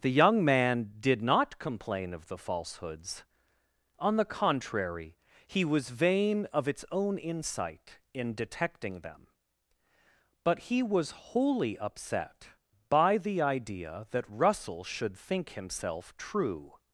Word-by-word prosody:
The 130 Hz, -, +2 dB
young 195 Hz, -, +8 dB
man 125 Hz, -6 st, +4 dB
did 130 Hz, 0 st, +3 dB
not 125 Hz, +4 st, +3 dB
complain 95 Hz, -2 st, -5 dB
of 80 Hz, -1 st, -12 dB
the -, -, -8 dB
falsehoods; 80 Hz, +4 st, -7 dB, 0.8 s
on 205 Hz, +3 st, +2 dB
the 215 Hz, -1 st, +4 dB
contrary, 90 Hz, -, -1 dB, 0.3 s
he 190 Hz, -, +1 dB
was 150 Hz, -6 st, +1 dB
vain 195 Hz, -, +3 dB
of 150 Hz, -2 st, -1 dB
its 145 Hz, -, -2 dB
own 195 Hz, +1 st, 0 dB
insight 165 Hz, -1 st, -6 dB
in 120 Hz, -3 st, -4 dB
detecting 115 Hz, -, -4 dB
them; -, -, -15 dB, 1.2 s
but 170 Hz, 0 st, +4 dB
he 245 Hz, +1 st, +3 dB
was 190 Hz, -, +1 dB
wholly 245 Hz, -, 0 dB
upset 105 Hz, -, -6 dB, 0.4 s
by 175 Hz, +9 st, +7 dB
the 200 Hz, -6 st, 0 dB
idea 110 Hz, -, -3 dB
that 125 Hz, -1 st, -1 dB
Russell 200 Hz, -, +1 dB
should 105 Hz, -5 st, -4 dB
think 180 Hz, -, -3 dB
himself 95 Hz, -4 st, -7 dB
true. 70 Hz, -1 st, -4 dB
135 Hz, 130 wpm, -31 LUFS, -, 1.2 s, young